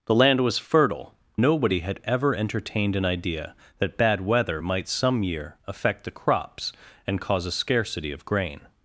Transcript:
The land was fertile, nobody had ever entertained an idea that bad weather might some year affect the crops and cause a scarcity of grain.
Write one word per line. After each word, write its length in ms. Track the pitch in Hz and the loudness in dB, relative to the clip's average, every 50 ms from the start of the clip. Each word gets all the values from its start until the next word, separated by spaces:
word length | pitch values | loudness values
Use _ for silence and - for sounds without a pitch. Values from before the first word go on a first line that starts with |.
| _ | _
The 100 | - 110 | 4 4
land 260 | 117 127 139 135 127 | 6 6 6 6 4
was 160 | 127 120 110 | 2 0 0
fertile, 560 | - - - - 160 147 110 85 67 - - _ _ _ _ _ - | -2 -2 2 4 4 4 4 0 -6 -10 -14 _ _ _ _ _ 2
nobody 400 | 117 143 165 156 127 104 95 87 | 2 2 4 2 2 2 0 0
had 200 | 82 95 98 - - | -2 -4 -6 -6 -2
ever 300 | - 123 127 135 143 113 | -4 -2 0 0 -2 0
entertained 640 | 87 110 104 - 110 101 - - 110 104 101 95 | 0 -2 -2 -4 -6 -6 -4 -2 0 0 0 0
an 80 | 98 95 | 0 0
idea 500 | 90 92 87 87 92 82 78 78 78 - _ - - _ _ | 0 -2 -2 -2 -4 -4 -4 -6 -10 -14 _ -20 -20 _ _
that 200 | 101 90 - - | -4 -4 0 2
bad 240 | 117 110 107 95 | 2 2 2 0
weather 380 | 95 98 113 120 107 92 82 78 | 0 2 2 2 2 0 -4 -4
might 300 | 85 90 92 95 95 - | -2 -2 -2 -2 -2 -4
some 340 | - - - 127 127 117 | -4 0 0 2 2 2
year 360 | 101 90 82 78 73 76 - _ _ - | 0 -2 -2 -4 -6 -10 -14 _ _ -12
affect 360 | 95 - - 113 98 - - | -10 -2 -2 -2 -2 -2 -10
the 60 | 92 | -12
crops 600 | - - - - 127 92 - - _ - - - - - - - - _ _ | -12 -2 0 2 2 2 0 -6 _ -14 -14 -14 -14 -16 -20 -20 -20 _ _
and 140 | - 98 92 | -4 -4 -4
cause 260 | - - 101 92 87 | 0 0 -2 0 0
a 60 | 90 | -4
scarcity 600 | - - - - 127 120 104 - - 90 76 76 | -6 -6 -2 0 0 0 0 -2 -6 -8 -6 -8
of 120 | 71 71 - | -8 -10 -4
grain. 380 | - 104 101 92 78 71 67 - - _ _ | -2 -2 -2 -2 -4 -8 -12 -18 -20 _ _